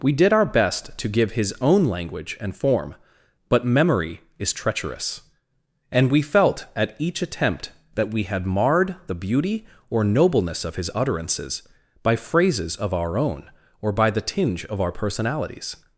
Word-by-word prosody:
We 135 - +3
did 180 +8 +5
our 215 -1 +6
best - - 0
to - - -3
give 115 0 +1
his 110 -3 -1
own 175 +8 +6
language 90 - -5
and - - -6
form, - - 0 0.5
but 125 0 +3
memory 125 - +2 0.2
is - - 0
treacherous, - - -3 0.7
and 130 0 +5
we 145 +3 +5
felt 185 +7 +3
at 110 0 -1
each 175 +4 -3
attempt 180 - -2 0.2
that 110 0 -1
we 110 -1 -1
had 95 -1 -4
marred 145 - +3
the - - -4
beauty 145 - -1 0.2
or 115 -3 +1
nobleness 105 - +3
of - - -7
his - - -3
utterances 80 0 -2 0.3
by 115 +1 +3
phrases 115 - +1
of 105 -3 -4
our 85 -2 -2
own - - -2 0.3
or 105 - 0
by 110 +2 +4
the 110 0 -1
tinge 110 - -2
of 105 -2 -6
our 90 -2 -1
personalities. 105 +4 -4
115 Hz, 165 wpm, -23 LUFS, 100-155 Hz, 0.7 s, our